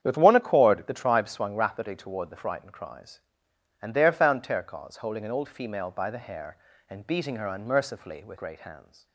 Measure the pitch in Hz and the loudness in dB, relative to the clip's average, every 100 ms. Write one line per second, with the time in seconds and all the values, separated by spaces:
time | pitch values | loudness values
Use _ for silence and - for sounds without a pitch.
0 | 127 139 180 240 - 151 117 95 - - | -2 8 8 8 4 6 6 6 -2 -4
1 | 127 117 101 - 101 104 107 - 107 92 | 2 2 0 -6 -4 -2 -4 -4 -10 -12
2 | - 95 85 - 107 85 - - 80 62 | -10 -8 -8 -8 -8 -8 -12 -16 -16 -16
3 | 50 - _ _ _ _ _ _ 107 120 | -20 -20 _ _ _ _ _ _ -6 2
4 | 160 160 156 135 - 107 - 76 - - | 2 4 2 2 -4 -6 -6 -16 -16 -12
5 | 113 110 107 127 143 - 120 101 92 90 | -10 -8 -8 -8 -8 -12 -10 -8 -8 -6
6 | 98 120 117 85 76 - _ _ _ 101 | -8 -8 -12 -14 -14 -18 _ _ _ -18
7 | 104 175 139 117 104 95 110 139 135 110 | -6 -6 -4 -6 -6 -8 -2 -2 -2 -12
8 | 95 76 107 - 85 78 - 78 50 _ | -14 -16 -16 -14 -14 -14 -18 -18 -20 _
9 | _ | _